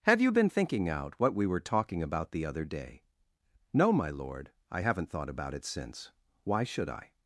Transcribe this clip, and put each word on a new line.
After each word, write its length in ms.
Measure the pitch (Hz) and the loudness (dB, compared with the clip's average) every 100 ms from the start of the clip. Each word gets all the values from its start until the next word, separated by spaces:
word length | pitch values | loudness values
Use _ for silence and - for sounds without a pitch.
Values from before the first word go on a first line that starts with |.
"Have 160 | - 233 | 6 6
you 120 | 254 | 6
been 180 | 233 208 | 6 4
thinking 420 | - 185 113 87 | 2 0 0 0
out 300 | 73 71 - | 0 -6 0
what 160 | 127 | 0
we 100 | 101 | 2
were 140 | 101 90 | 0 0
talking 420 | - 110 107 87 | 0 -2 0 -4
about 300 | 78 80 80 | -2 -2 -4
the 140 | 85 | -4
other 200 | 78 73 | -4 -4
day?" 380 | 78 78 64 62 _ _ _ _ _ _ _ | -6 -8 -10 -16 _ _ _ _ _ _ _
"No, 180 | 127 208 | 2 4
my 200 | 185 78 | 4 0
lord, 400 | 71 67 67 69 _ _ | -4 -8 -10 -12 _ _
I 120 | 90 | -2
haven't 280 | 110 92 78 | 0 0 -2
thought 200 | 80 71 | -4 -6
about 260 | 69 69 | -6 -6
it 100 | 69 | -8
since. 460 | - - 65 - - _ _ _ | -8 -8 -8 -12 -18 _ _ _
Why 200 | - 104 | -4 -2
should 240 | 120 - 95 | -2 -4 -6
I?" 240 | 58 - _ | -8 -14 _